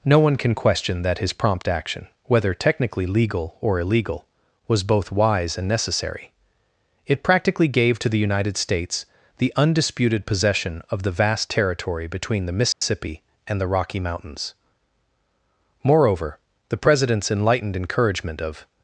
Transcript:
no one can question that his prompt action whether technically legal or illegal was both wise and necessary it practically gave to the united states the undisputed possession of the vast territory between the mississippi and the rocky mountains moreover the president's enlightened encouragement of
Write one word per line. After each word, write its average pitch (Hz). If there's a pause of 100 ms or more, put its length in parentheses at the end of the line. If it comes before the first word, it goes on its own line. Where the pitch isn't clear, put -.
no 139
one 151
can 120
question 90
that 90
his 92
prompt 98
action - (160)
whether 104
technically 110
legal 95
or 95
illegal 95 (400)
was 107
both 101
wise 98
and 92
necessary 87 (720)
it -
practically 180
gave 120
to -
the 110
united 101
states - (340)
the 127
undisputed 135
possession 95
of 98
the 98
vast 107
territory 90
between 95
the 87
mississippi - (220)
and 101
the 92
rocky 92
mountains 85 (1300)
moreover 113 (300)
the 110
president's 127
enlightened 104
encouragement 92
of 80 (180)